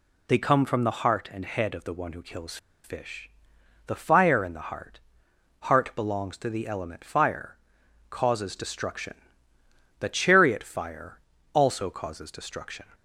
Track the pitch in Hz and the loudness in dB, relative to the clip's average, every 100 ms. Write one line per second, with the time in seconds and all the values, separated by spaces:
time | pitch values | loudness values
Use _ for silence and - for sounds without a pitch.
0 | _ _ - 127 - 143 131 127 117 - | _ _ 0 2 4 4 4 2 0 0
1 | 123 104 - 101 90 - 107 92 - 87 | 0 0 -4 -12 -6 -2 -2 -4 -8 -8
2 | 87 85 - 92 82 - _ _ - 82 | -8 -10 -12 -12 -12 -14 _ _ -12 -12
3 | - - - _ _ _ _ _ - 110 | -10 -14 -16 _ _ _ _ _ -10 -10
4 | - 165 180 127 90 82 - - - - | 4 6 6 4 0 -8 -10 -12 -14 -20
5 | _ _ _ _ _ _ - 131 117 - | _ _ _ _ _ _ 2 4 4 -4
6 | 104 101 98 - 120 110 110 101 85 85 | -2 -2 -4 -6 -6 -6 -4 -6 -6 -12
7 | - 147 143 - - - _ _ _ _ | -2 2 2 0 -12 -20 _ _ _ _
8 | _ - 127 113 98 - - - 98 - | _ 0 0 2 -4 -6 -10 -6 -8 -8
9 | - - _ _ _ _ _ _ _ _ | -12 -14 _ _ _ _ _ _ _ _
10 | 104 - - 190 160 104 - - 85 80 | -6 0 6 8 8 4 -6 -8 -8 -12
11 | 82 - _ _ _ 151 135 - 92 - | -16 -20 _ _ _ 2 4 2 -6 -6
12 | 80 82 78 - - - - - - _ | -10 -10 -16 -14 -12 -12 -12 -16 -16 _